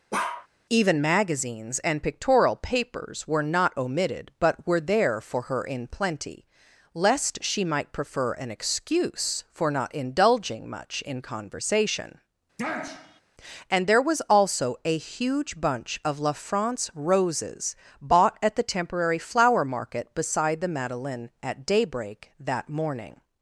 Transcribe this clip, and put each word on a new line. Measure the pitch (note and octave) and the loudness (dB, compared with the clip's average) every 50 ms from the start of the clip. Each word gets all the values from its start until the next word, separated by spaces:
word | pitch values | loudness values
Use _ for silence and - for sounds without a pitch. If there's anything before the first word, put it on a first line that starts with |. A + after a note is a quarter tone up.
| _ _ G#3+ A3 - - - - - _ _ _ _ _ | _ _ -2 -2 -2 -2 -6 -10 -14 _ _ _ _ _
Even | A#3 A3+ G#3+ F#3+ E3 D3 | 2 4 4 4 4 4
magazines | D3 D3+ E3+ G3 G#3+ F3 D#3 C3 C3 B2 A#2 A2 A2 A2+ C3 - | 2 2 2 2 2 0 -2 -4 -4 -8 -8 -10 -10 -8 -8 -4
and | - E3+ D3+ D3+ | -2 -2 -2 -2
pictorial | - D3+ - _ - - C4 A#3+ F#3 B2+ G#2+ | -4 -6 -6 _ 2 4 6 6 6 4 2
papers | - - - B3 B3 A#3 _ - - - - - - - - | 0 -4 -2 -2 -2 -2 _ -8 -10 -10 -10 -12 -14 -4 -2
were | D#3 D#3 | 0 0
not | D3 D3+ E3 F3+ F#3 - - | 0 0 2 2 2 0 0
omitted, | - B2+ B2+ C3 E3 F#3+ F3+ G#2+ D2 - - _ _ | -2 -4 -2 0 0 0 -2 -2 -6 -10 -14 _ _
but | F3 E3 - - - | 2 2 2 0 -2
were | E3+ E3+ E3+ | 0 0 0
there | D3+ E3 G3+ A3 G3 C3+ A2 G#2+ | 2 2 2 2 2 2 0 -2
for | - - - B2 | -6 -4 -4 -4
her | A#2+ - C3+ A#2+ | -2 -2 -2 -2
in | - - C3+ B2 A#2 | -2 -4 -6 -6 -8
plenty | - - - G3+ F#3 D#3 C#3+ - - - - _ _ _ _ _ _ _ _ _ _ _ E3 | -10 -6 -4 -2 -2 -2 -4 -8 -12 -12 -16 _ _ _ _ _ _ _ _ _ _ _ 2
lest | F3+ G#3 B3+ C#4+ - - - - - | 4 4 4 4 0 -4 -4 -4 -6
she | - - G#3+ | -4 -2 0
might | F#3+ E3 D3+ C#3+ - _ | 0 0 0 0 -2 _
prefer | - - - - - C#3+ C3 A#2+ | -6 -6 -6 -4 -2 0 0 0
an | - - C3 A#2+ | -2 -4 -6 -8
excuse | G#2+ _ - - - - _ - D4+ F4 D#4+ - - - - - - - - _ | -8 _ -4 -4 -4 -4 _ 0 0 0 0 0 -2 -4 -4 -4 -4 -6 -8 _
for | _ - E3 D3+ | _ -2 0 0
not | C#3+ C#3 B2 - - | 2 0 -2 -2 -4
indulging | D3+ B2+ B2+ B2+ F3+ F#3+ A3+ B3 A#3+ F#3 - A2+ G#2+ - | -6 -6 -2 4 6 6 6 6 4 0 -6 -8 -8 -8
much | A#2+ A#2 D#2+ - _ - - | -10 -12 -12 -12 _ -10 -10
in | - C#3+ C3+ B2+ | -8 -6 -8 -8
conversation; | - - B2+ G#2+ G#2 G2 - - - - G#3 G#3+ G#3+ G3+ - - B1 G#1+ - _ _ _ _ _ _ _ _ - A#3 D#4 D#4 D#4 - - - - - - _ _ _ _ _ - - - - - - _ | -8 -8 -10 -10 -8 -10 -10 -8 -4 0 2 2 2 0 -2 -6 -8 -12 -16 _ _ _ _ _ _ _ _ -8 -8 -6 -6 -6 -8 -10 -14 -16 -20 -20 _ _ _ _ _ -20 -20 -18 -18 -18 -4 _
and | F#3+ F#3 F#3 F3+ | 0 0 4 6
there | G#3+ A#3 | 6 6
was | C4 D#4 D#4+ - - - | 6 4 0 -2 2 6
also | G#3+ G#3 G3+ F#3+ - - C#3+ B2 B2+ - _ | 6 6 6 4 2 0 0 -2 -2 -2 _
a | E3 D#3+ | 0 0
huge | D#3 - - - - A#3+ B3+ C4+ C#4+ C#4+ - - D#3+ | 0 -2 -10 -6 -4 -2 0 0 -2 -4 -4 -6 -2
bunch | D#3 D#3 C3 A#2 A2 - - - - | -2 -2 -2 -2 -6 -8 -10 -4 -4
of | D#3 C#3+ D3 | -4 -2 0
La | D3 D3 | 0 -2
France | C#3+ - - - G#3 G3+ G#3+ A#3 B3 A#3+ - - _ | -2 -2 -6 -2 -2 0 0 0 -2 -4 -6 -8 _
roses | D3 C#3+ E3+ F#3+ G3 F#3 F3 D3+ - A2 E2+ - - - - - - - - - _ | -6 2 4 4 4 4 2 0 -4 -6 -6 -8 -8 -8 -8 -8 -10 -20 -20 -20 _
bought | C#3+ C#3 E3 F3 F#3+ G#3+ - - | 0 4 6 6 6 6 4 2
at | - G#3+ - | -2 0 0
the | - | 0
temporary | A#3+ - - F#3 F3 - - F3 E3+ E3 E3 E3 | -2 -2 -2 -4 -4 -2 -2 0 0 0 0 -2
flower | - - - A#3 A#3 B3 B3 G3 D3 | -4 -2 4 6 6 6 6 4 2
market | C3+ C3 A#2 A#2+ _ - A#2 - _ _ | 0 -2 -4 -6 _ -6 -6 -6 _ _
beside | D#3+ D#3 - - F3+ D#3 D#3 D#3+ D#3+ | -4 -4 -2 0 0 2 2 0 0
the | F3+ F3+ | -2 -4
Madeleine | E3 C#3 B2+ B2 B2+ B2 B2+ C#3+ B2+ A#2+ A#2 A#2+ _ _ | -2 -4 -4 -4 -6 -6 -6 -6 -6 -6 -8 -12 _ _
at | - C3 A2 C3 C3 | -8 -8 -8 -6 -2
daybreak | - G3 G#3+ A#3 D3+ - B2 A2 G2+ G#2+ _ - _ _ _ | 2 2 2 2 0 -4 -8 -8 -8 -10 _ -20 _ _ _
that | C3+ C3+ C3 A#2 - - | -4 -2 -2 -2 -4 -4
morning. | D3+ D3+ D#3+ D#3 C#3 A#2+ G#2 C#2+ - - _ _ _ _ | -4 -2 -2 -2 -4 -6 -8 -12 -16 -20 _ _ _ _